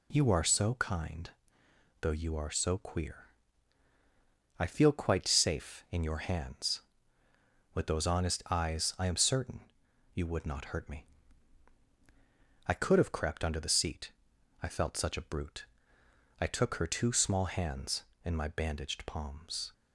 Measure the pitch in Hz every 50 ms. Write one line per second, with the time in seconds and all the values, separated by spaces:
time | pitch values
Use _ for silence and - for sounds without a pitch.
0 | _ _ - 147 147 120 95 82 78 - - - 104 107 123 - - - 95 85
1 | 80 80 80 82 85 - - _ _ _ _ _ _ _ _ _ _ _ _ _
2 | - 82 78 78 80 82 80 76 76 73 - - - 90 90 92 _ - - 90
3 | 78 78 - - - - _ _ _ _ _ _ _ _ _ _ _ _ _ _
4 | _ _ _ _ _ _ _ _ _ _ _ - 85 - - - 151 151 143 -
5 | - - 98 90 - - - - - 98 80 71 - - - - - _ - 85
6 | 80 78 78 78 - - 92 85 67 64 64 _ - - - - _ _ _ _
7 | _ _ _ _ _ _ _ _ _ _ _ _ _ _ - 85 80 - 80 80
8 | - 87 87 90 90 87 - - - - 90 85 82 80 80 82 - - - -
9 | 92 90 85 - - - 131 131 123 - - - - _ _ _ _ _ _ _
10 | _ _ _ 92 87 82 85 80 - 76 71 73 - - - 85 - - 73 76
11 | - - - - _ - - - _ _ - - - - - _ _ _ _ _
12 | _ - _ - - _ _ _ _ _ _ _ - - 90 - - - 185 185
13 | - - - - - 78 - - - 82 78 80 78 - - - - 78 69 -
14 | - - _ _ _ _ _ _ _ _ _ _ - - - - 85 71 - -
15 | - 82 - - - - 80 73 71 76 _ - - - _ _ _ _ - _
16 | _ - _ _ _ _ _ - 90 - - - 123 - - - 85 - - -
17 | 120 120 120 - - - 101 95 95 90 - - 87 78 67 65 69 - - -
18 | - _ _ _ _ 87 85 80 76 76 - - 80 80 76 71 69 - - -
19 | - - - 80 76 71 69 73 80 - - - - - - _ _ _